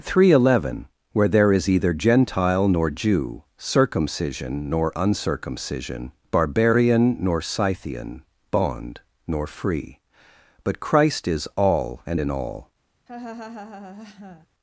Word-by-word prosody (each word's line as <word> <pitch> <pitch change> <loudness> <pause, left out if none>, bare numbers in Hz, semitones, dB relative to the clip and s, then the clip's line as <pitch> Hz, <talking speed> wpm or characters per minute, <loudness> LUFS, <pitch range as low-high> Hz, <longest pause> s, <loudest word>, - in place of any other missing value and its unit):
Three 185 -1 +5
eleven. 125 - +3 0.3
Where 105 -1 +3
there 105 -1 +5
is 95 0 +1
either 90 -2 +2
Gentile 95 -1 +2
nor 85 -4 +2
Jew, 80 - -2
circumcision 75 - -2
nor 80 +1 -1
uncircumcision, 75 -8 -4 0.2
Barbarian 115 - +3
nor 90 -3 -1
Scythian, 95 +2 -5 0.3
bond - - -3 0.3
nor 75 -3 -3
free. - - -6 0.6
But - - -4
Christ 150 - +2
is 80 -3 -2
all 100 -1 0
and 85 -1 -3
in 70 -2 -2
all. 65 -2 -8
95 Hz, 105 wpm, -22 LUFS, 80-115 Hz, 0.6 s, Three